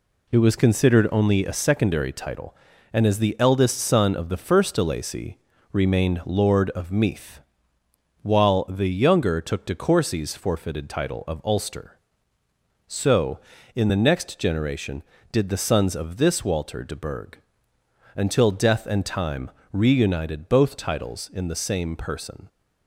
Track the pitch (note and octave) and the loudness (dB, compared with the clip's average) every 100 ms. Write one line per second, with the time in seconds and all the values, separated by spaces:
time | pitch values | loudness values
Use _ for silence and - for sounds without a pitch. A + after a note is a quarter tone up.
0 | _ _ _ A#2+ A2+ - B2 G#2+ C3+ A#2 | _ _ _ 4 4 4 2 4 6 6
1 | G#2 G#2+ G#2 G2 F#2 - - C#3+ G#2 D#2+ | 4 2 2 2 0 -2 0 2 2 0
2 | C2 - - A#1+ - _ _ _ _ A2+ | -2 -6 -10 -10 -14 _ _ _ _ 0
3 | A2 G2+ G#2+ - B2+ C3 B2+ - - A#2 | 0 2 -2 2 2 4 2 2 0 2
4 | G2+ F#2 E2+ F2+ - F#3 G3 - E2+ B1 | 2 0 -4 -8 2 2 2 -2 -2 -4
5 | - A#1 A1+ - _ _ _ G2+ F#2+ F#2 | -6 -10 -12 -14 _ _ _ 0 2 2
6 | F#2 F2 E2+ F#2 G2+ G2 F#2+ F#2 E2+ G2+ | 2 -2 -2 0 2 2 0 -4 -4 0
7 | G#2+ - - - _ _ _ _ _ _ | 0 -2 -18 -20 _ _ _ _ _ _
8 | _ _ G#2 G#2 G#2 F#2+ - F#2+ F#2+ F#2 | _ _ 0 4 4 2 -2 -2 -2 2
9 | C#3 F#3 G#2+ E2 - G2+ - - - E3+ | 4 4 2 -2 -4 -6 -4 -6 0 0
10 | D3+ E2 D2 - G2 E2 - D2 D2 - | 0 -6 -8 -6 -4 -4 -6 -8 -8 -8
11 | C2+ A#1 - D#2+ G#2 G#2 - - - _ | -8 -8 -8 -8 -2 -2 -2 -12 -18 _
12 | _ _ _ _ _ _ _ _ _ - | _ _ _ _ _ _ _ _ _ -2
13 | C#3+ A2 C#2 - _ - - B2+ G#2+ G2 | 2 2 2 -6 _ -20 -12 -2 2 4
14 | B2 F3 - - G2 D#2+ D2+ C#2 - C#2 | 2 2 -4 -4 -2 -2 -4 -6 -10 -12
15 | _ _ _ A2+ G2 G2 - A2 G2 F2 | _ _ _ -4 -2 -4 0 2 2 -2
16 | E2 F#2 D#3+ - G#2 D#2+ D2 A#1+ C2 D2 | -10 0 0 0 -2 -4 -4 -12 -10 -10
17 | D2+ B1+ G1+ - _ _ _ _ _ _ | -8 -8 -12 -20 _ _ _ _ _ _
18 | _ - G2 - A2+ F#2+ A2+ A2 - G2+ | _ -4 -2 4 2 4 2 2 0 -2
19 | F#2 - E2 C#2 B1+ _ _ G2 A#2 C3+ | -2 -4 -6 -6 -10 _ _ 0 2 4
20 | G#2 E2+ D#2+ D2+ D2+ B2+ C#3 - - D2 | 2 0 -4 -8 0 2 2 -2 -6 -6
21 | A#1+ A#1 - F#2+ F2+ E2 - F#2+ E2+ E2 | -8 -12 -10 -6 -6 -6 -4 -4 -4 -6
22 | - C#2+ - - - _ _ _ | -8 -10 -12 -18 -20 _ _ _